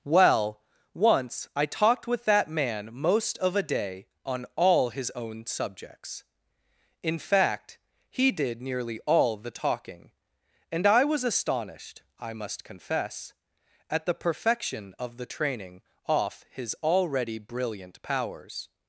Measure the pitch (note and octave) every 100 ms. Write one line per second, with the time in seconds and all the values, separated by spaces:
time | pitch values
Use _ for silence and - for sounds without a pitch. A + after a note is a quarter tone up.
0 | C#3+ E3+ F3+ A#2+ G#2+ G#2+ _ _ _ D#3+
1 | A3 D#3 B2+ - - - D3+ - G#3+ B3
2 | - A#3+ - G#3 - D#3+ C3 G#2+ G#2+ A#2+
3 | D#3 G#3+ - - F#3 F#3+ D#3+ B2+ G2+ F#2+
4 | - _ - B2+ B2 - F#3 E3 B2 C3+
5 | A#2+ B2+ A2+ A2 A2+ - A2+ F#2+ D#2+ -
6 | - - _ _ _ _ _ _ _ _
7 | E3 D#3+ - G3 D3+ F2+ - - _ _
8 | _ - C4 E3+ C3 A#2 C3 B2+ A#2 A2+
9 | - E3 B2+ G#2+ A#2 - D3 A#2+ - F2
10 | F2 _ _ _ _ _ _ E3+ G3 A3+
11 | D4 D4+ A#3+ - - B2+ G2+ D#2 - -
12 | _ _ A#2 A2+ G#2 - - F#2 - D#3+
13 | G#2+ - - _ _ _ _ _ _ D#3+
14 | - E3+ F3+ D#3 A3+ A#3 - A#2 G2+ -
15 | B2 A#2+ B2 - D3 A#2+ F#2 F#2 _ _
16 | - D3+ G2+ - _ - A#2 - D#3 F#3
17 | F3 C3+ A#2 A2+ G#2+ A#2+ B2 G#2 F#2 -
18 | - C3+ A2+ E2 F#2 - - _